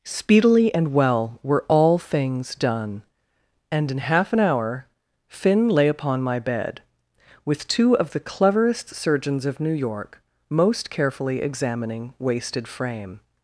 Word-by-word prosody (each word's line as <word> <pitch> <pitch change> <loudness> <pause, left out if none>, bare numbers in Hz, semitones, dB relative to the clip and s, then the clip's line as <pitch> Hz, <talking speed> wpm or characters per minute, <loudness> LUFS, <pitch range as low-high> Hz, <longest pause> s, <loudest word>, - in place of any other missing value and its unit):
Speedily 230 +1 +5
and 165 -4 0
well 120 -4 +1
were 140 +1 +1
all 160 +2 +5
things 130 -6 -4
done; 110 -5 -3 0.7
and 150 -2 -1
in 135 - -4
half 165 +9 +1
an 230 - +3
hour 130 - 0 0.4
Finn 210 +4 +2
lay 145 -7 +4
upon 140 -3 -2
my 125 -1 -2
bed, 120 -1 -5 0.6
with 145 0 -3
two 240 +1 +4
of 155 - -1
the 150 -2 -6
cleverest 220 +5 +1
surgeons 140 -3 -2
of 140 0 -4
New 160 +1 -1
York 110 -9 -7 0.3
most 180 +9 +1
carefully 135 -3 -3
examining 120 -3 -5
wasted 125 -1 -4
frame. 110 -7 -8
140 Hz, 140 wpm, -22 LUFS, 125-165 Hz, 0.7 s, Speedily